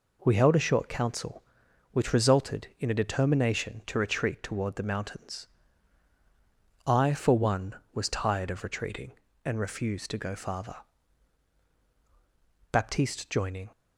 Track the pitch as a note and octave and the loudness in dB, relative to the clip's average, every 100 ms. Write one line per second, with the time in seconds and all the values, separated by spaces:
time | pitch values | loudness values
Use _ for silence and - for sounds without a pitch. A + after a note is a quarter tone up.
0 | _ _ C3+ A2 C3 D#3+ - C#3 - - | _ _ 4 8 8 6 4 2 0 -4
1 | A#2+ - - - _ _ _ _ _ C3 | -2 -4 -10 -14 _ _ _ _ _ -2
2 | - A#2+ A#2+ C#3 - A2 - _ B2 A2 | 2 4 6 4 4 -8 -10 _ -2 0
3 | G#2+ - C3+ C#3+ A#2 A2 - G#2+ - A#2+ | 0 0 2 4 2 0 -4 -10 -6 -2
4 | G#2 - G#2+ - - G#2 G2 G2 G#2 G2+ | -2 0 -2 -4 -6 -4 -4 -4 -4 -4
5 | G2+ - - - - _ _ _ _ _ | -6 -12 -14 -16 -16 _ _ _ _ _
6 | _ _ _ _ _ _ _ _ - B2 | _ _ _ _ _ _ _ _ 2 4
7 | C#3 C#3+ - A#2 A2+ F#2+ F#2+ - _ - | 4 2 4 4 4 0 -4 -12 _ -8
8 | - - A2 G2 F#2 F2+ F#2+ - - - | -6 -2 -2 -2 -4 -6 -8 -8 -8 -8
9 | C3 - _ _ - A2 G2 - A2+ G2 | -14 -18 _ _ -6 -4 -4 -4 -4 -4
10 | - A2 F#2+ G2 - F#2 A2+ - - _ | -6 -8 -6 -8 -6 -6 -8 -14 -20 _
11 | _ _ _ _ _ _ _ _ _ _ | _ _ _ _ _ _ _ _ _ _
12 | _ _ _ _ _ _ _ A#2+ - - | _ _ _ _ _ _ _ 0 2 0
13 | C3+ - - A#2+ F#2+ F#2+ F#2+ _ _ | 0 -2 -4 -2 -2 -6 -12 _ _